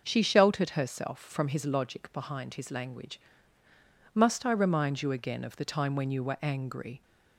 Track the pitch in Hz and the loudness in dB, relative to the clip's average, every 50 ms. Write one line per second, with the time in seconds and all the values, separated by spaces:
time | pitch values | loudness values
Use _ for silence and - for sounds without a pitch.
0 | _ - - 233 208 - - 214 196 202 202 - 185 - - 160 135 123 - - | _ 0 2 2 2 6 8 8 8 8 6 2 -2 0 0 -2 -2 -2 -4 -8
1 | - - 135 - - - - - 151 139 135 151 127 147 135 139 131 - - - | -8 -8 -8 -10 -14 -8 -2 -2 0 0 0 -2 -2 0 0 0 0 -2 -8 -14
2 | - - - 147 127 - 147 135 127 127 - - 131 - 139 123 123 131 123 - | -14 -10 -10 -10 -8 -8 -8 -8 -8 -10 -10 -10 -10 -8 -6 -6 -6 -8 -10 -12
3 | - - - - _ - - _ _ _ _ _ _ _ - - _ _ _ _ | -12 -14 -14 -18 _ -20 -20 _ _ _ _ _ _ _ -20 -20 _ _ _ _
4 | - - _ 220 226 233 233 - - 247 233 202 202 185 170 156 147 139 143 131 | -20 -4 _ 4 6 6 4 0 -2 0 2 4 4 4 4 2 2 0 0 -2
5 | 147 139 135 127 - 127 117 120 123 117 - - 147 - - 156 143 139 139 139 | -2 -2 -4 -2 -4 -6 -6 -6 -8 -10 -8 -8 -8 -6 -2 -2 -2 0 0 -2
6 | 135 135 135 131 123 135 135 - - 151 139 135 131 127 - - - 113 123 - | -2 -2 -2 -2 -2 -4 -4 -4 -2 -4 -2 -4 -6 -6 -8 -10 -10 -10 -12 -14
7 | _ _ _ _ _ _ _ | _ _ _ _ _ _ _